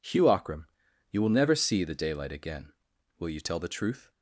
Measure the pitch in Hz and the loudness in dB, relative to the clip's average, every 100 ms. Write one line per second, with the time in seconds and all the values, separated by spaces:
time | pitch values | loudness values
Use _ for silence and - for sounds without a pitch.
0 | - 175 160 98 - 78 78 _ _ _ | 0 4 6 4 0 -10 -12 _ _ _
1 | _ 101 110 117 143 151 - 101 80 76 | _ 0 2 4 4 2 2 0 -2 -4
2 | 80 76 71 76 80 73 71 _ _ _ | -4 -4 -8 -10 -10 -10 -12 _ _ _
3 | _ _ 85 76 - 82 87 - 107 127 | _ _ -8 -8 -6 -6 -6 -4 -4 -6
4 | _ _ | _ _